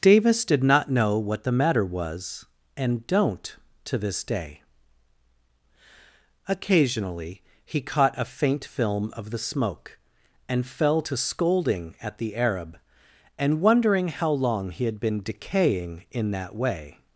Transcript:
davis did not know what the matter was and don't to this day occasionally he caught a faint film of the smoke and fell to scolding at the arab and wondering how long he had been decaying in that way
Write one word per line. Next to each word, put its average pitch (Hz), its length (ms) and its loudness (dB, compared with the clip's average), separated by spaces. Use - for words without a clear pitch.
davis 214 440 6
did 139 180 2
not 135 260 4
know 110 300 2
what 107 240 -4
the 127 80 0
matter 127 340 2
was 90 640 -8
and 120 300 -2
don't 175 500 0
to 120 140 -4
this 101 240 -4
day 80 380 -6
occasionally 113 960 0
he - 180 -4
caught 135 360 2
a 123 80 -2
faint 139 400 -2
film 104 540 -2
of 107 140 -8
the 113 60 -4
smoke - 600 -6
and 127 180 -2
fell 151 360 0
to 143 160 -6
scolding 127 880 -2
at 107 180 -8
the 110 160 -4
arab 95 420 -2
and 151 220 0
wondering 208 480 4
how 160 220 -2
long 117 400 0
he 123 140 -4
had 110 160 -2
been 107 220 -2
decaying 95 880 -2
in 110 200 -2
that 95 240 -6
way 101 440 -6